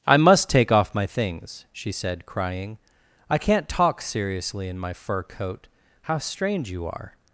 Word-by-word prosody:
"I 140 - +9
must 180 +5 +8
take 125 -4 +5
off 105 -3 +5
my 100 -2 0
things!" 100 -6 -5
she - - -7
said, 90 -1 -5
crying. 95 +2 -6 0.5
"I 150 - +2
can't 205 -4 +2
talk 175 -4 +2
seriously 95 -2 -4
in 90 0 -9
my 90 0 -6
fur 95 +1 -5
coat! 95 +1 -9 0.4
How 160 0 -2
strange 190 - -3
you 85 -2 -7
are!" - - -10
100 Hz, 170 wpm, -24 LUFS, 90-150 Hz, 0.5 s, I